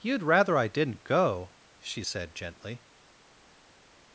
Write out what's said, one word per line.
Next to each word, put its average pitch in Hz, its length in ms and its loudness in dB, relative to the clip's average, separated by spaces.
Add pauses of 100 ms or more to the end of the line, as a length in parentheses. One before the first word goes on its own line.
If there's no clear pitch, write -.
"You'd 240 200 -2
rather 170 340 4
I 120 100 2
didn't 131 360 -2
go," 120 500 0 (260)
she - 240 -10
said 87 340 -8
gently. 95 460 -12 (1300)